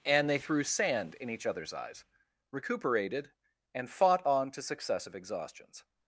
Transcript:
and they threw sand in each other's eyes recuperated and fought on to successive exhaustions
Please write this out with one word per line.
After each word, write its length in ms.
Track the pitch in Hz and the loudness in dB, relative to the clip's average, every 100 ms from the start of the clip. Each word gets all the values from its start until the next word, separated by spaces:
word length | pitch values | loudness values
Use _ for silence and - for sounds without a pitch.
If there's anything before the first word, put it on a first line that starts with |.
and 240 | 147 147 147 | 4 4 4
they 100 | 143 | 0
threw 260 | - 151 | 2 0
sand 520 | 139 - 196 120 85 | 0 0 2 2 -2
in 140 | - 123 | -8 -8
each 180 | 113 117 | -4 -2
other's 260 | 87 78 | -4 -6
eyes 320 | 71 60 - _ _ _ _ _ | -8 -10 -12 _ _ _ _ _
recuperated 840 | 139 - 240 143 113 98 127 143 _ _ _ _ | -8 -4 -2 2 2 2 -4 -8 _ _ _ _
and 160 | 127 127 | -8 -8
fought 340 | - 185 180 | 4 4 6
on 260 | 147 135 135 | 4 2 2
to 100 | 143 | -6
successive 520 | - 151 - 92 - | -8 -8 -2 -2 -4
exhaustions 680 | 95 90 95 78 - - - _ _ | -12 -6 -6 -6 -12 -20 -20 _ _